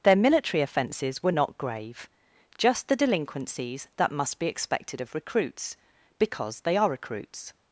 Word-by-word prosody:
Their 195 -2 +10
military 255 - +5
offences 135 -1 -2
were 185 - +3
not 150 -6 +2
grave, 115 -3 -7 0.5
just 245 +2 +4
the 275 - +3
delinquencies 140 - -1
that - - +3
must 140 -3 -2
be 165 - 0
expected 135 -4 -3
of 125 +4 -9
recruits, 190 +9 -2 0.4
because 110 - -1
they 170 +4 +2
are 210 -1 +5
recruits. 130 - -8
150 Hz, 150 wpm, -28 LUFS, 130-205 Hz, 0.5 s, Their